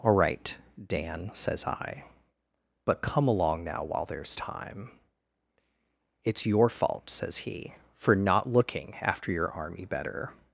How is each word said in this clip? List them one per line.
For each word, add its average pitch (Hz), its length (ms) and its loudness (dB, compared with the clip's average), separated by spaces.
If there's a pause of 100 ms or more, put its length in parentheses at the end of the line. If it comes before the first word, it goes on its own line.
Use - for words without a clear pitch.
"'All 113 80 8
right, 85 440 4 (320)
Dan,' 82 460 -4
says - 320 -2
I; - 400 -6 (800)
'but 92 160 0
come 143 260 2
along 85 380 2
now 78 180 -6
while 80 220 -2
there's - 320 -8
time.' - 560 -10 (1300)
"'It's 110 220 -2
your 110 220 6
fault,' - 400 -2
says - 300 -6
he, - 360 -10 (200)
'for - 200 4
not 98 360 4
looking 117 500 2
after - 300 -2
your 85 200 0
Army 85 340 -8
better. - 500 -6 (180)